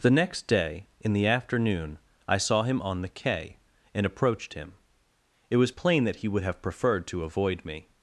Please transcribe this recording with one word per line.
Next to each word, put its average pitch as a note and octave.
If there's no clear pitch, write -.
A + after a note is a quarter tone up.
The B2+
next E3
day, E2+
in A2
the G2+
afternoon, G#2+
I F#2+
saw A2
him B2+
on F#2
the F#2
quay, E2+
and G#2
approached -
him. D#2+
It B2
was B2
plain D#3+
that -
he A2+
would G2
have F#2
preferred F#2+
to F2
avoid F#2
me. D#2